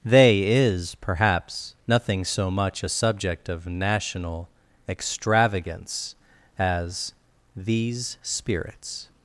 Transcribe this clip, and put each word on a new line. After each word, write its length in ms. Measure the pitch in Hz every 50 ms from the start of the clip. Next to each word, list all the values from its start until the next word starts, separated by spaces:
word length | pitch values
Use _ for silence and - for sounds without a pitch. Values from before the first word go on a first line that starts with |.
| -
They 360 | 110 117 135 131 120 104 98
is, 560 | 98 101 113 131 135 117 95 90 87 82 -
perhaps, 800 | _ - - 92 80 110 104 90 85 - - - - - - - _ _
nothing 360 | - 117 120 - - 101 95 92
so 280 | - - - 98 92
much 320 | 92 101 98 95 - - -
a 40 |
subject 640 | 82 - - - 113 107 98 - 92 85 - _ -
of 160 | 87 82 82
national 800 | 90 90 90 95 101 107 104 - - - 95 87 85 82 82 87 - _ _ _ _ _ _ _
extravagance 1300 | - 92 - - - - - - 107 107 110 117 113 101 92 82 85 82 - - - - - - - - _ _ _ _ _ _ _ _
as 580 | - 95 92 90 87 87 85 92 - - - _ _ _ _ _ _ _ _ _
these 640 | 95 92 107 113 113 113 120 120 123 120 - - _
spirits. 880 | - - - - - - 104 82 - - - - - - - - - _ _ _